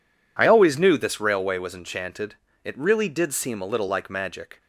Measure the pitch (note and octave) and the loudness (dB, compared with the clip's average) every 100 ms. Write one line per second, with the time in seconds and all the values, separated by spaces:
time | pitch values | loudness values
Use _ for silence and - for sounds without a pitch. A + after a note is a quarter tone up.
0 | _ _ _ - C3 A3+ F3 C3+ F#3+ C#3+ | _ _ _ 2 6 8 6 4 2 2
1 | G#2+ - G#2+ G2+ F#2+ F#2 F2+ F#2 E2+ G2 | 0 -2 0 0 0 -2 -6 -10 -10 -8
2 | F2+ E2 G#2 - _ _ - G#2 E3 A3 | -8 -8 -10 -10 _ _ -12 -4 0 2
3 | G#3 C#3 E3+ C3 C3+ G#2+ F#2 A2+ F#2+ F#2+ | 0 -2 -2 -2 -6 -6 -4 -2 0 -2
4 | - G2 F#2+ F2+ F2+ - | -4 -8 -6 -10 -18 -20